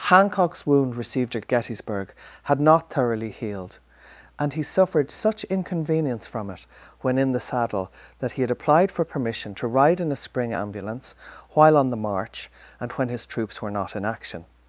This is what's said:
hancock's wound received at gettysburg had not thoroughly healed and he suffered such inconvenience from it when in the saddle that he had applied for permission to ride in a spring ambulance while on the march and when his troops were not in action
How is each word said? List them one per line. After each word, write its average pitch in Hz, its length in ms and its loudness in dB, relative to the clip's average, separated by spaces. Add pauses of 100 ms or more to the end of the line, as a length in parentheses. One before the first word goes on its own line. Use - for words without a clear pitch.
hancock's 190 600 4
wound 135 320 2
received 120 380 -4
at 110 100 -6
gettysburg 110 640 -2 (340)
had 143 140 2
not 156 300 4
thoroughly 113 400 0
healed 101 480 -8 (600)
and 147 120 0
he 156 120 -4
suffered 165 480 2
such - 320 -2
inconvenience 160 840 -2
from 104 240 -8
it 90 160 -14 (360)
when 131 180 0
in 135 140 2
the 123 60 0
saddle 113 540 -2 (240)
that 123 140 -4
he - 100 -6
had 120 80 0
applied 156 420 2
for 165 140 -2
permission 113 500 -6
to - 120 -4
ride 143 340 4
in 160 100 -2
a 139 40 -2
spring 120 380 -4
ambulance 104 640 -6 (340)
while 156 260 8
on 135 140 4
the 120 80 -4
march 104 520 -6 (300)
and 123 140 -8
when 127 160 -2
his 123 160 -6
troops - 360 -6
were 110 80 -6
not 101 240 -4
in 101 120 -4
action 101 400 -8 (220)